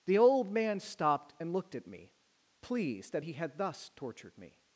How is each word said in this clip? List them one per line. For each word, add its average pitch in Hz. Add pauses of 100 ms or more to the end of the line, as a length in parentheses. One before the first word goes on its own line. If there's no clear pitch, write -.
The 190
old 247
man 214
stopped -
and 165
looked 180
at 120
me, 90 (480)
pleased 147
that 151
he 160
had 143
thus 185
tortured 113
me. 90 (120)